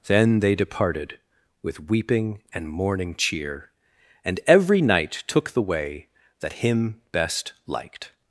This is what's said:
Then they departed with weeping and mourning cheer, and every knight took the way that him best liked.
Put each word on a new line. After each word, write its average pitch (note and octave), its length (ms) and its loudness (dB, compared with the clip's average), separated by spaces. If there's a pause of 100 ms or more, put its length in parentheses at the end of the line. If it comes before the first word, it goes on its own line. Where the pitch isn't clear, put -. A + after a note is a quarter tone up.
Then A2 320 6
they G2+ 160 4
departed F2 640 -4 (420)
with D#2 280 -8
weeping A2 520 0 (120)
and D#2+ 140 -8
mourning F#2 460 -4
cheer, D2 560 -6 (560)
and F#2 220 -2
every F#3 340 6
knight F#2 460 0
took - 240 0
the B2 100 -2
way D2+ 460 -6 (320)
that D#2 140 -8
him A2+ 460 0 (120)
best - 420 -4 (140)
liked. - 440 -10 (200)